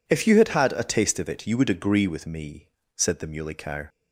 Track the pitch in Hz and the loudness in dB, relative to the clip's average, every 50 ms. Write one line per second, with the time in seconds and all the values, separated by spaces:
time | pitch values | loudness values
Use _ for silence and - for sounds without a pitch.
0 | _ _ 160 151 - 220 214 214 226 - - 160 139 - - - 117 - - 117 | _ _ -2 2 4 6 6 6 6 6 4 2 2 2 2 -2 -4 0 0 0
1 | 104 - - - 85 82 78 - - 107 113 123 135 123 98 87 - 101 104 104 | 2 0 0 -4 -6 -6 -8 -8 -4 -4 0 2 2 2 0 -2 0 2 2 2
2 | 101 92 80 71 - 82 82 78 76 73 73 80 _ _ _ _ _ _ _ - | 2 2 -2 -6 -8 -10 -10 -8 -10 -10 -12 -16 _ _ _ _ _ _ _ -4
3 | - - 85 - - 80 76 78 78 78 76 - - 78 73 73 73 73 _ _ | -2 -2 -2 -4 -6 -10 -8 -8 -8 -8 -10 -10 -10 -8 -8 -8 -10 -12 _ _
4 | _ _ | _ _